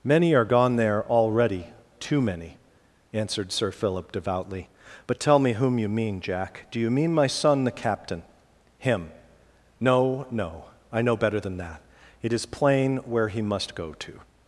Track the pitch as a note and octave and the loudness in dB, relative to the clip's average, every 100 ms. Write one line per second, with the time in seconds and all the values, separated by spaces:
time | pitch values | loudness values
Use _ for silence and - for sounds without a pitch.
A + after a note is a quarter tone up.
0 | B2 D#3 E3+ C#3+ A2 B2 B2 A#2+ A2 G#2 | 4 4 6 4 6 4 4 4 2 0
1 | - A#2 A2 A2 A#2 F#2 E2+ - _ _ | 2 2 4 2 2 -2 -10 -20 _ _
2 | - D3 A#2 F2 E2 - _ _ _ _ | -2 0 0 -4 -12 -18 _ _ _ _
3 | _ G#2+ G#2 - F#2+ - G#2 - G#2 F#2 | _ -6 -4 -6 -6 -2 -4 -2 -2 -2
4 | E2+ G2+ F#2 F#2 - F#2+ E2+ _ - - | -6 -8 -4 -6 -6 -12 -12 _ -20 -20
5 | - B2 D3+ C#3+ C3 G#2+ C3 B2 G#2+ A2 | -8 -4 4 4 4 2 0 0 0 -2
6 | A2 F#2+ F#2+ F#2 F#2 - - A#2 A2+ C3 | -2 -4 -4 -6 -6 -10 -10 -4 0 0
7 | E3 D#3+ C3+ - D#3 C#3 B2+ - A#2 G2+ | 2 2 2 2 2 2 0 -2 -4 -4
8 | - E2+ - _ _ _ _ _ C3+ G#2+ | -6 -10 -12 _ _ _ _ _ -2 -2
9 | D#2+ - - _ _ _ _ _ B2+ B2+ | -4 -16 -20 _ _ _ _ _ 2 4
10 | C3 C3 C#3 A#2 F2 E2 - - _ A2+ | 2 -2 -6 -6 -6 -8 -18 -20 _ 0
11 | A#2+ A2+ A2 G#2 G2 F2+ E2+ D2+ _ _ | 0 2 0 0 -4 -8 -10 -14 _ _
12 | - _ A2+ A2+ - - C#3+ C3+ C3+ C3 | -20 _ -4 -4 -4 0 2 4 2 -2
13 | - A#2 G#2+ A2 G#2 G2 - - E2 D2+ | -2 -2 0 -2 -2 -2 -4 -10 -10 -12
14 | - - - _ | -16 -16 -20 _